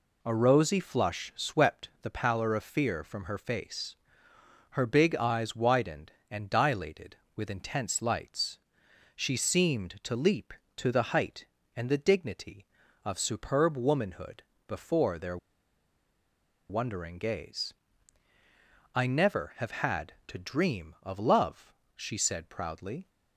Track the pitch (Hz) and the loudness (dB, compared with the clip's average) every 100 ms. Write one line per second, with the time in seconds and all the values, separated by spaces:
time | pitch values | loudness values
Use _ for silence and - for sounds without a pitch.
0 | _ _ 117 113 123 143 156 196 - 127 | _ _ -4 4 8 8 6 0 0 0
1 | 92 - - - - - 139 - - _ | 0 -2 -12 -8 -4 4 4 2 -20 _
2 | 113 - 123 117 113 110 - - 135 82 | -10 -2 0 2 0 -2 -2 -2 0 -2
3 | 76 104 95 101 - 113 - - - - | -8 -10 -8 -8 -4 -6 -6 -10 -10 -12
4 | _ _ _ - - - _ - 123 143 | _ _ _ -20 -20 -20 _ -2 4 6
5 | 165 - 120 117 113 110 117 127 98 76 | 6 4 0 0 -4 0 4 4 0 -8
6 | 90 _ _ 104 101 113 143 113 78 78 | -16 _ _ -10 0 2 4 0 -6 -12
7 | - - _ - 107 98 - 143 110 - | -18 -20 _ -8 -6 -6 -6 -6 -4 -2
8 | 117 95 - - - - _ _ _ _ | 0 -2 -4 -4 -4 -4 _ _ _ _
9 | _ - - 127 - 180 175 123 90 - | _ -6 -2 0 2 4 4 2 -4 -10
10 | - 120 165 151 - - _ - 127 123 | -6 0 2 0 -6 -20 _ -4 0 2
11 | - 160 104 - - _ _ - 120 143 | 2 0 -2 -8 -20 _ _ -8 -2 2
12 | - 190 147 92 - 98 _ _ _ _ | 4 2 0 -8 -12 -16 _ _ _ _
13 | 107 95 - 107 - 139 165 139 123 147 | -8 -4 -4 -4 0 2 2 2 2 2
14 | 101 - 90 - _ _ - 104 - 165 | 0 -8 -14 -14 _ _ -10 -10 0 2
15 | 120 82 90 90 _ _ _ _ _ _ | 2 0 -6 -8 _ _ _ _ _ _
16 | _ _ _ _ _ _ - 101 123 95 | _ _ _ _ _ _ -6 -4 -4 -6
17 | 85 87 110 98 - - - _ _ _ | -8 -6 -4 -4 -8 -10 -10 _ _ _
18 | _ _ _ _ _ _ _ _ _ 123 | _ _ _ _ _ _ _ _ _ -2
19 | 127 135 202 107 73 - 110 - 139 90 | 0 2 2 2 -6 -8 -8 -2 -2 -2
20 | 78 - - 92 92 139 185 104 78 - | -6 -18 -14 -14 -4 0 0 -2 -10 -14
21 | 95 95 117 220 87 - - _ _ - | -10 -4 2 2 2 -6 -20 _ _ -14
22 | - 113 - 87 80 - 85 82 92 139 | -8 -2 -2 -2 -8 -8 -8 -8 -10 -10
23 | - _ _ | -12 _ _